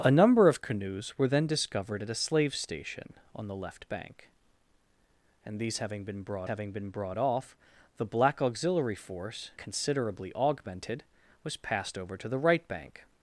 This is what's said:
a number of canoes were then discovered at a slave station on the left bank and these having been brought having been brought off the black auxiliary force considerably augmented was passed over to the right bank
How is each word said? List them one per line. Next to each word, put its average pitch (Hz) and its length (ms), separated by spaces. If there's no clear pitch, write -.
a 131 60
number 202 380
of 147 160
canoes 98 560
were 135 80
then 143 180
discovered 107 560
at 104 80
a 113 60
slave 151 400
station - 580
on 110 120
the 98 80
left 92 320
bank - 420
and 107 140
these 113 180
having 104 280
been 101 180
brought 95 260
having 101 280
been 101 180
brought 95 260
off 123 400
the 117 80
black 123 380
auxiliary 131 540
force - 600
considerably 107 800
augmented 120 680
was 156 140
passed - 400
over 92 180
to 107 140
the 131 100
right 165 300
bank 78 320